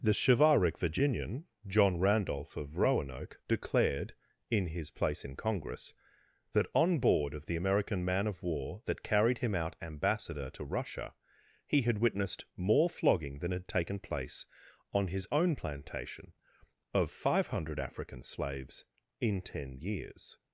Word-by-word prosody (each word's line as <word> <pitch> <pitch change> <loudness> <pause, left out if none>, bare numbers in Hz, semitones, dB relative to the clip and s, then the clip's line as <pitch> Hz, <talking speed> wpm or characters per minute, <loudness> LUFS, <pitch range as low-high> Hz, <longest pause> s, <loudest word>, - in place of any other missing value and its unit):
The 105 -2 +4
chivalric 130 - +6
Virginian, 130 - 0 0.2
John 100 -3 +4
Randolph 95 -7 +1
of 75 +2 -6
Roanoke, 70 - 0
declared, 70 - +1 0.4
in 105 -6 +2
his 80 -2 -5
place - - -1
in 65 - -8
Congress, 105 -2 -3 0.6
that - - +4
on 170 +1 +5
board 75 - +3
of 75 0 -8
the 85 - -2
American 95 +2 +1
man 95 +3 +1
of 105 -4 -3
war 80 -6 -3
that - - -3
carried 110 +4 +4
him 120 -5 -1
out 85 -2 -1
Ambassador 75 -3 -2
to - - -8
Russia - - -4 0.5
he 145 -3 +4
had 115 -3 +1
witnessed 100 -5 0
more 110 - +4
flogging 70 - +1
than 85 +3 -2
had 90 0 -4
taken 95 +3 -1
place - - -4 0.5
on 100 -1 +2
his 95 +1 -3
own 165 +2 +4
plantation 70 - -7 0.6
of - - +3
five - - +1
hundred 75 -1 -3
African 65 -2 -6
slaves 70 -1 -4 0.3
in 100 -6 +1
ten 65 -7 -7
years. 95 +4 -6
95 Hz, 145 wpm, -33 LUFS, 80-110 Hz, 0.6 s, chivalric